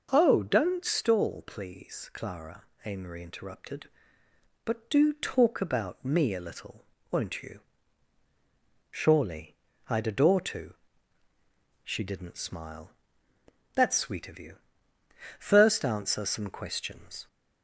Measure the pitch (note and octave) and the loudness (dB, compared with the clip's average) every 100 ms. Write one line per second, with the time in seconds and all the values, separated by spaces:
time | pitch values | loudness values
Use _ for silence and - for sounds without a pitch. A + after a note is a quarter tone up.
0 | - C4+ E4+ C3+ G2+ G#3 E4+ F#4 - - | 4 4 6 4 4 2 4 0 -2 -2
1 | - A3+ A#2+ F2+ - - F#2+ F#2 - - | 2 2 2 -2 -12 -10 -10 -10 -14 -16
2 | - - G#2 F2 D#2+ - _ _ G#2+ G2 | -14 -8 -8 -8 -10 -14 _ _ -8 -8
3 | F2+ E2+ E2+ - F#2+ - - C#3+ - _ | -8 -10 -12 -12 -12 -14 -12 -12 -12 _
4 | _ _ _ _ _ _ - A#3 _ D4 | _ _ _ _ _ _ -4 -4 _ 4
5 | D4+ D4 - - A#3+ - E3+ B2 G2 - | 4 2 0 6 4 4 -2 0 -2 -6
6 | B2+ D#3+ C3 F#2 F2 - - - _ _ | 0 2 2 0 -6 -10 -14 -20 _ _
7 | _ E3+ G2+ - - G#2 _ _ _ _ | _ -2 -2 -6 -10 -16 _ _ _ _
8 | _ _ _ _ _ _ _ _ _ - | _ _ _ _ _ _ _ _ _ 0
9 | - D#3 G#2 D#2 D#2+ _ _ _ - A2+ | 4 4 2 -6 -12 _ _ _ -4 -2
10 | A2 G#2 D#3 F#3+ F#3 F2 E2 - _ _ | -2 4 4 4 -2 -10 -12 -18 _ _
11 | _ _ _ _ _ _ _ _ - - | _ _ _ _ _ _ _ _ -10 -6
12 | G2 F#2 F2 - - E2+ D#2+ D#2 D#2 _ | -6 -6 -8 -8 -8 -8 -10 -12 -16 _
13 | _ _ _ _ - _ _ - C4 - | _ _ _ _ -20 _ _ 0 2 2
14 | - F#2 - F2 D#2+ E2 _ _ _ _ | -4 -6 -8 -14 -16 -18 _ _ _ _
15 | _ _ - - - G3+ G#3+ - C3 G#2+ | _ _ -20 -16 4 6 8 4 0 -2
16 | G2 - G2+ - G2+ - F#2+ - - - | -2 -4 -4 -4 -6 -8 -8 -6 -8 -12
17 | - - - _ _ _ | -16 -16 -16 _ _ _